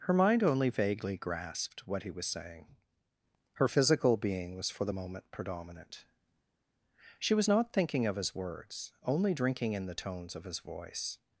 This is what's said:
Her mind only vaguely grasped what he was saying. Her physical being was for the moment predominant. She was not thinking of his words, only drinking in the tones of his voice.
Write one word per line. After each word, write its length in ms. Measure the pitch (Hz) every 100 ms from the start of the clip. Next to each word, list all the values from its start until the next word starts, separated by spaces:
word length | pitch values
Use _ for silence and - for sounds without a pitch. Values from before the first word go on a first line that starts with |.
Her 80 | -
mind 260 | 180 190 233
only 300 | 196 135 131
vaguely 440 | 117 101 98 101
grasped 720 | 95 90 85 87 - - - -
what 140 | 98
he 80 | 98
was 160 | 87
saying. 400 | - 85 85 82 - - _ _ _ _ _ _ _
Her 140 | - 135
physical 500 | 143 135 156 131 110
being 400 | 104 95 90 92
was 140 | -
for 160 | - 101
the 80 |
moment 400 | 95 92 92 _
predominant. 760 | - 95 87 85 85 82 - _ _ _ _ _ _ _ _ _ _ - -
She 160 | -
was 160 | 214 208
not 240 | 208 233
thinking 320 | - 170 135
of 120 | 113 98
his 180 | 92
words, 580 | 95 92 80 - - - _
only 300 | - 151 202
drinking 400 | 143 127 127 113
in 140 | 101 92
the 80 |
tones 400 | 87 98 90 87
of 100 | 85
his 140 | 92 82
voice. 600 | - 85 85 - - - _ _